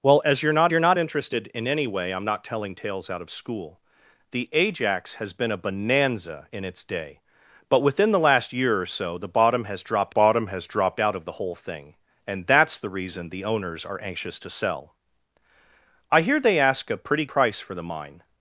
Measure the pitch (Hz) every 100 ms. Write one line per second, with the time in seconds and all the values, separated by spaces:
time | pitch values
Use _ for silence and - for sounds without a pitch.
0 | 139 147 156 143 151 156 170 165 170 180
1 | 160 147 - 120 101 120 120 151 131 98
2 | 90 92 104 107 - 113 104 90 104 98
3 | 90 90 82 - - 110 80 87 _ _
4 | _ _ _ 123 123 156 202 185 110 92
5 | - - 104 - 117 101 98 98 107 135
6 | 139 113 85 73 - 107 95 - - 90
7 | 76 - _ _ _ _ _ 131 139 139
8 | 214 196 156 131 - 123 127 101 87 -
9 | 90 87 95 113 117 123 104 98 - 107
10 | 98 - 107 113 98 95 - 107 92 -
11 | 107 95 82 82 95 85 - 80 71 _
12 | _ _ - 98 87 139 151 - 104 95
13 | 92 87 85 92 98 110 92 82 - 95
14 | 101 90 90 - 92 - 104 73 71 _
15 | _ _ _ _ _ _ _ _ _ _
16 | _ 160 170 294 254 175 135 131 - 107
17 | - 151 143 143 123 101 - 90 85 80
18 | 73 78 _ _